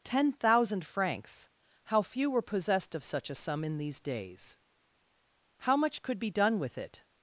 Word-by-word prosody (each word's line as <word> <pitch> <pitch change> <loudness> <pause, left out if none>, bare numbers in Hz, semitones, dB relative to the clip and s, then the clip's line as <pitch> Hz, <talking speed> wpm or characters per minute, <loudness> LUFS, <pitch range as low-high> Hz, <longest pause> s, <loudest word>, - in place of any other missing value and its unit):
Ten 280 +4 +3
thousand 225 -5 +4
francs! 190 +4 -3 0.4
How 215 -1 +4
few 265 +8 -1
were 245 -2 +3
possessed 190 -4 -1
of 155 - -6
such 145 -1 -5
a 140 - -6
sum 150 +2 -4
in 155 0 -3
these 150 -2 -6
days! 100 -10 -8 1.0
How 260 +1 +4
much 305 +1 0
could 255 -1 -3
be 225 -2 -2
done 210 +1 +3
with 130 -4 -5
it! - - -10
200 Hz, 175 wpm, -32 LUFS, 150-235 Hz, 1.0 s, thousand